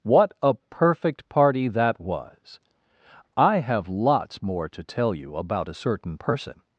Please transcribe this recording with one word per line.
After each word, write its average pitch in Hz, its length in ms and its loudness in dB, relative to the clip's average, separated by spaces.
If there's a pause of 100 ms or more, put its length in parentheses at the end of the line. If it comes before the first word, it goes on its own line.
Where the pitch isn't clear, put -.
What 165 380 4
a 139 140 2
perfect - 720 -2
party 135 380 2
that 117 320 0
was! 85 600 -10 (800)
I 185 200 4
have 113 300 -2
lots 110 540 -2
more 90 260 -4
to - 160 -14
tell 117 300 -2
you 73 220 -10
about 87 340 -4
a 80 60 -12
certain 87 480 -6
person. - 460 -6 (160)